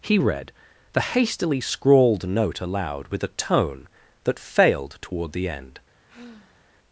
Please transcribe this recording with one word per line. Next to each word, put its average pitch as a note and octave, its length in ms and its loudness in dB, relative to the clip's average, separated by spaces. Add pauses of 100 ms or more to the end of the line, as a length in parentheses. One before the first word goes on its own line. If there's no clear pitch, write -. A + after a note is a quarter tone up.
He G#3+ 140 2
read F2+ 360 0 (420)
the - 180 -2
hastily F3 480 0
scrawled B2 640 4
note F#2 360 -2
aloud F2 460 -6
with G2+ 140 -6
a - 140 -8
tone D2 500 -2 (380)
that - 160 -2
failed F2 640 2
toward E2+ 320 -6
the F2+ 160 -4
end. C2+ 300 -12 (1120)